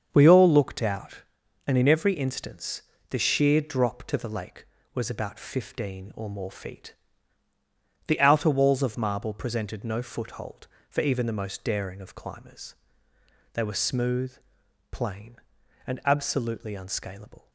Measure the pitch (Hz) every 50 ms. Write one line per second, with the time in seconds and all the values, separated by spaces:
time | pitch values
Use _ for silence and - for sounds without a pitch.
0 | _ _ _ 151 143 156 180 185 185 180 151 143 135 - - - 120 104 98 101
1 | - - - - _ _ _ _ _ _ _ _ _ - 131 127 123 139 156 160
2 | - 202 190 - 135 135 - - - - - - - - - - _ _ _ _
3 | _ _ - 117 - - - - 147 143 147 156 147 151 - 127 123 117 - -
4 | - - - - - 110 107 101 90 - _ - - _ _ _ _ _ _ 127
5 | 117 - 113 107 110 101 - - - - - 131 - - - - 110 98 95 95
6 | 92 101 - - 113 104 101 101 95 95 - - - 117 - - - - _ _
7 | _ _ _ _ _ _ _ _ _ _ _ _ _ _ _ _ _ _ _ _
8 | _ - 160 - 143 143 151 151 - 160 139 135 139 139 139 127 139 120 110 123
9 | 113 104 101 101 - 110 104 - - 123 107 117 107 101 113 101 113 113 110 117
10 | 123 - - - 110 - - - - - - _ - _ _ _ _ _ _ -
11 | 127 147 127 120 120 117 110 104 98 98 - - _ 127 107 104 98 95 92 98
12 | 95 - - - - 92 - - 127 - - - - - - _ _ _ _ _
13 | _ _ _ _ _ _ _ _ _ _ _ 117 113 107 101 - - - - 123
14 | 123 123 123 123 131 127 - _ _ _ _ _ _ _ _ _ _ _ - -
15 | 123 104 95 98 107 117 120 - _ _ _ _ _ _ _ _ _ - 131 131
16 | - 139 143 147 - - - 139 117 117 117 - - 110 104 95 95 92 - -
17 | - 92 95 101 107 - - - _ _